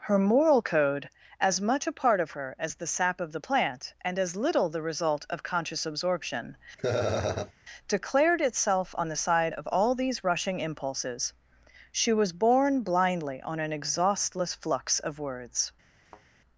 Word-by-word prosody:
Her 205 -1 +3
moral 250 +6 +6
code, 140 -4 +1 0.3
as 190 0 +3
much 255 +7 +1
a 325 - -1
part 245 - +3
of 165 -3 -1
her 135 -3 -8
as 160 -1 -4
the 170 - -10
sap 180 +3 +1
of 165 -3 -6
the 160 - -6
plant 155 - -1
and 180 +1 -3
as 185 -1 -1
little 285 - +2
the 165 0 -5
result 155 -2 -1
of 175 - -6
conscious 165 -3 -2
absorption, 170 +3 -3 1.3
declared 290 - +3
itself 200 - +1
on 170 - 0
the 155 - -5
side 165 0 +2
of - - -9
all 215 +8 +3
these 255 -4 -2
rushing 180 +1 0
impulses; 135 - -4 0.6
she 230 - +3
was 210 -4 +2
borne 255 +9 +4
blindly 175 - 0
on 160 - -6
an 155 0 -3
exhaustless 175 +2 0
flux 160 +2 0
of 150 - -7
words. 125 -5 -3
180 Hz, 155 wpm, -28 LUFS, 155-215 Hz, 1.3 s, moral